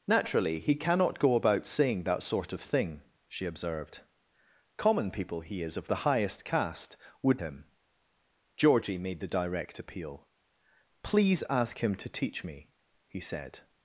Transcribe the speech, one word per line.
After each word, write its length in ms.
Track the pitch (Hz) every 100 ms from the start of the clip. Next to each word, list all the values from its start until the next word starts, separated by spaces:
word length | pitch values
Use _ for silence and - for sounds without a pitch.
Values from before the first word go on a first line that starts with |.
| -
"Naturally 520 | 220 - 120 87 80
he 140 | -
cannot 460 | 147 170 180 185 -
go 160 | 139
about 300 | 120 110 101
saying 380 | - - 135 101
that 200 | 87 90
sort 300 | - 107 87
of 80 | 92
thing," 420 | - 139 92 78 _ _ _
she 180 | -
observed. 560 | 90 80 87 80 76 - _ _ _ _ _ _ _
"Common 360 | - 214 214 101
people 300 | 107 90 85
he 200 | 82 95
is 160 | 82 90
of 100 | -
the 220 | 98 147
highest 340 | 131 104 -
caste 540 | - 160 90 - - - - _
would 180 | 135 127
him." 340 | 82 69 - _ _ _ _ _ _ _ _ -
Georgie 420 | 151 123 - 92
made 220 | 92 85
the 140 | 95
direct 440 | 92 87 87 78 85
appeal. 500 | - 95 78 69 _ _ _ _ _ _ _ _
"Please 420 | - 208 196 180 -
ask 340 | 131 117 -
him 120 | 110
to 160 | 95 -
teach 340 | - 131 -
me," 280 | 87 71 - _ _ _ _
he 140 | 95
said. 400 | - 78 67 - _ _